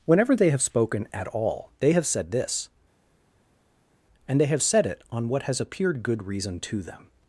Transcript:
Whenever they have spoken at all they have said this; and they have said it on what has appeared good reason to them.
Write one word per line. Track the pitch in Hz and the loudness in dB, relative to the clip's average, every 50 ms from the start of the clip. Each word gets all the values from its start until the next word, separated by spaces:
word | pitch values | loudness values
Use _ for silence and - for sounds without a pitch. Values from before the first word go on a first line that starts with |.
| _ | _
Whenever | - 160 180 233 254 269 | 4 4 4 6 4 4
they | - 202 165 | 4 4 4
have | 139 131 - | 4 2 -2
spoken | - - 120 113 - - 104 - - - | 0 2 0 2 2 0 -6 -6 -8 -8
at | 101 95 | -10 -10
all | - - 110 113 98 71 - - _ _ _ | -6 -4 -2 -2 -2 -2 -4 -10 _ _ _
they | 131 147 | 2 4
have | 170 175 151 | 4 4 0
said | - - 101 85 80 | 0 -4 -4 -4 -2
this; | 101 127 - - - - - _ _ _ _ _ _ _ _ _ _ _ _ _ _ _ _ _ _ _ _ _ _ _ _ _ _ _ _ _ _ _ _ | -2 -4 -2 -2 -6 -8 -8 _ _ _ _ _ _ _ _ _ _ _ _ _ _ _ _ _ _ _ _ _ _ _ _ _ _ _ _ _ _ _ _
and | - 131 143 | -2 2 2
they | 156 | 4
have | 135 160 135 | 4 2 0
said | - - - 220 180 | 0 2 2 2 2
it | 104 - - - _ | 2 -4 -8 -10 _
on | 117 117 117 117 | -4 -4 -2 -2
what | 131 139 | -2 -2
has | - - 131 - | -2 -2 -4 -4
appeared | - - - - 190 185 160 127 | -4 -8 -4 -2 -2 -2 -2 -2
good | 101 120 117 110 95 | -2 -2 -2 -2 -4
reason | 98 98 101 95 101 92 85 | -6 -6 -6 -4 -6 -6 -8
to | - - 117 104 | -8 -6 -6 -6
them. | 87 82 - - - _ _ _ _ | -6 -8 -16 -18 -20 _ _ _ _